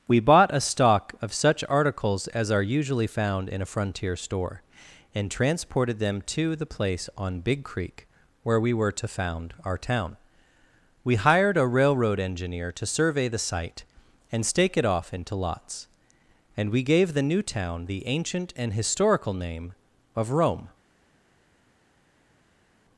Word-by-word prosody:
We 120 -2 +6
bought 155 - +8
a 140 - +2
stock 110 -7 +4
of 115 -3 -6
such 150 0 +3
articles 130 -9 +1
as 115 -2 -2
are 100 -2 +3
usually 130 0 0
found 100 -4 -2
in 95 - -6
a 95 - -5
frontier 95 -3 -4
store, 90 0 -6 0.5
and 100 -2 -3
transported 125 - -1
them 100 -2 -2
to 160 +5 -1
the 155 0 -6
place 95 - -4
on 95 -2 -5
Big 130 +10 -1
Creek, 90 -8 -9 0.4
where 115 -1 +3
we 120 +2 +1
were 110 -3 +1
to 115 - -5
found 85 -4 -6
our 95 -2 -4
town. 110 +6 -3 0.9
We 125 - +3
hired 175 - +5
a 130 - +4
railroad 125 -5 +3
engineer 90 -2 -5
to 90 +6 -8
survey 145 +1 +1
the 115 -1 -4
site 85 -2 -4 0.5
and 115 -2 -1
stake 180 - +3
it 160 - +3
off 90 -2 -1
into 95 +3 -8
lots; 90 -4 -6 0.7
and 105 0 -2
we 125 +4 +2
gave 165 +6 +4
the 145 -2 +1
new 170 +9 +1
town 85 - -5
the 95 0 -7
ancient 170 +7 -3
and 120 -3 -4
historical 120 - +2
name 85 0 -9 0.4
of 115 +1 -2
Rome. 160 +2 +1
110 Hz, 155 wpm, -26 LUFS, 95-140 Hz, 0.9 s, bought